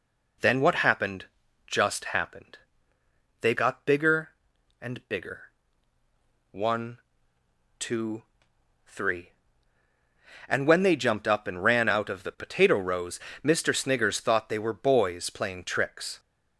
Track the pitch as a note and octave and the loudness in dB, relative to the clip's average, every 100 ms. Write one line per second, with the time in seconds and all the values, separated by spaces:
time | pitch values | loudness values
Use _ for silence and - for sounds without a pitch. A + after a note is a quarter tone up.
0 | _ _ _ _ G#2+ B2+ D3+ - C3+ A2 | _ _ _ _ 0 4 2 4 2 2
1 | G2 F#2+ - _ _ _ _ - G#2 - | -2 -6 -14 _ _ _ _ 0 0 -2
2 | - G2 E2+ F2+ - - _ _ _ _ | -4 -4 -4 -10 -20 -20 _ _ _ _
3 | _ _ _ _ A#2 B2 B2 - - C#3+ | _ _ _ _ -2 2 -2 -2 0 2
4 | D#3+ D#3+ D#3 _ _ _ _ _ B2 B2 | 2 0 -4 _ _ _ _ _ -12 -12
5 | _ G2 - - - _ _ _ _ _ | _ -8 -8 -16 -18 _ _ _ _ _
6 | _ _ _ _ _ F#2+ A2 A#2 A#2 A#2+ | _ _ _ _ _ -4 -2 -2 -6 -14
7 | _ _ _ _ _ _ _ _ - A#2 | _ _ _ _ _ _ _ _ -6 -4
8 | A2+ A2 _ _ _ _ _ _ _ - | -4 -8 _ _ _ _ _ _ _ -4
9 | G2 F2+ - _ _ _ _ _ _ _ | -4 -4 -10 _ _ _ _ _ _ _
10 | _ _ - - - B2+ C#3 E3+ G3 D#3 | _ _ -20 -20 -4 0 4 4 4 2
11 | B2 G#2+ A2 G#2 - F2+ G2+ A#2+ A2 G#2 | 2 0 0 0 -2 0 2 4 2 0
12 | G#2 F#2+ F2 _ - - F#3+ A#2 F#2 F2+ | -2 -8 -10 _ -12 2 4 4 0 -4
13 | F2 - - - C3+ D#3+ - B2+ - C3 | -4 -10 -14 -4 0 2 2 -2 0 2
14 | G#2+ - - A2 - A2 A2 G2 C#3 C3 | 0 0 0 0 0 -4 -4 -2 2 4
15 | F#2+ F2 - - G#2 F#2 F2 - F#2 - | 2 -2 -10 -6 -6 -6 -6 -2 -2 -4
16 | - - _ _ _ | -14 -14 _ _ _